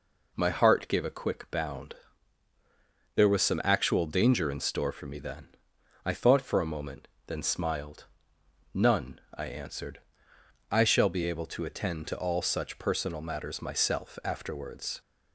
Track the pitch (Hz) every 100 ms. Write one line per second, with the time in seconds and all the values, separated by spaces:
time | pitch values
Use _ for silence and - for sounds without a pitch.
0 | _ _ _ - 90 - 113 - - 92
1 | 80 - 107 - - 82 80 67 71 -
2 | - _ _ _ _ _ _ _ _ _
3 | _ - 104 101 - 87 98 98 - 98
4 | 80 92 117 117 78 71 - - 71 -
5 | 71 71 69 76 76 _ _ _ _ _
6 | 95 92 120 135 - 98 80 76 71 64
7 | - _ - 80 - - 82 78 73 76
8 | - _ _ _ _ _ _ 95 117 101
9 | 65 67 _ - 76 71 - - 71 71
10 | _ _ _ - - _ _ 107 110 -
11 | 101 90 85 82 82 - 80 - 98 82
12 | 80 - 90 87 - 90 78 - - 92
13 | 92 82 80 76 76 - 69 71 - -
14 | - - 98 - - 73 67 64 - -
15 | _ _ _